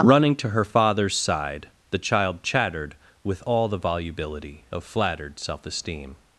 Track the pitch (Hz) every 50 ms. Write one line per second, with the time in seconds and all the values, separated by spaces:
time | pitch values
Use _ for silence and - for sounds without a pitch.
0 | - 117 135 147 151 147 143 139 - 113 101 113 104 - - 117 110 110 104 104
1 | 101 98 - - - - 87 78 73 71 71 73 - - _ _ _ _ - 95
2 | - - 117 101 98 92 90 87 - - - 131 117 95 82 80 76 73 - _
3 | _ - _ _ _ 101 95 - - 127 120 113 113 107 104 90 85 90 85 87
4 | 85 85 80 80 78 76 76 73 73 73 73 82 - _ - 87 - - - 110
5 | 104 92 82 76 76 73 73 - - - 78 73 - 80 - - - - 82 73
6 | 69 67 69 - _ _ _